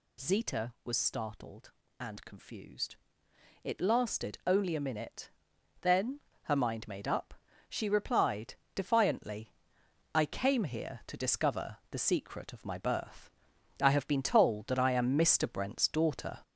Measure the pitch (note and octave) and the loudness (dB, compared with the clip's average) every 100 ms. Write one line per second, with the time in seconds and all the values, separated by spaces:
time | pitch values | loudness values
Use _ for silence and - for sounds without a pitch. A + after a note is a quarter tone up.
0 | _ - - G3+ - B2+ A#2 - - A#2+ | _ -12 0 0 0 -4 -4 -8 -6 -2
1 | - B2+ A2 G#2+ - G#2 - _ _ _ | -2 -2 -6 -8 -14 -14 -20 _ _ _
2 | A#2+ G#2 - G2 - G#2+ F2+ - - - | -10 -10 -12 -16 -12 -12 -12 -10 -10 -10
3 | _ _ _ _ - _ - - F#3 A#3 | _ _ _ _ -20 _ -8 -2 2 2
4 | A#3+ - A2 - - G3 F#3+ D#3 C#3+ G#2+ | 0 -4 -6 -4 0 2 2 -2 -2 -4
5 | - - - _ _ _ _ - G3+ F#3 | -8 -12 -18 _ _ _ _ -4 2 4
6 | A3+ C#4+ _ _ - C#3+ A#2+ A2+ A2 G2+ | 2 -6 _ _ 0 2 2 -2 -6 -6
7 | A#2 F3 - - _ - _ - G#3+ G3+ | -2 -2 -4 -18 _ -20 _ -4 0 0
8 | - A#3+ D3+ G#2+ A2+ - _ - F3+ A3+ | 2 2 2 0 -8 -16 _ -6 2 4
9 | G3 C3 G#2 G#2+ A#2 _ _ _ _ _ | 4 2 -6 -8 -10 _ _ _ _ _
10 | _ D#3+ D#3 - C4 C4+ D#3+ A2+ G#2+ A2+ | _ 0 0 2 2 2 0 -4 -6 -10
11 | - - B2+ - D3 A2 F#2+ G#2 _ C3+ | -12 -4 -2 2 2 0 -6 -10 _ -4
12 | - F3 - - - A#2 G2+ F#2 B2 A#2+ | 0 0 -2 -10 -10 -10 -6 -2 0 0
13 | - - - _ _ _ _ - C#3 C#3+ | -4 -16 -20 _ _ _ _ 2 4 4
14 | - C#3 - A#3 D#3 G#2+ A2 B2+ C3 B2+ | 2 -2 4 6 6 2 -2 0 2 2
15 | B2 C#3+ E3 - B2 G2+ G2 - - D3+ | 2 4 4 4 0 -2 -4 -2 -2 2
16 | D#3+ - F#2+ - - | 0 0 -8 -8 -14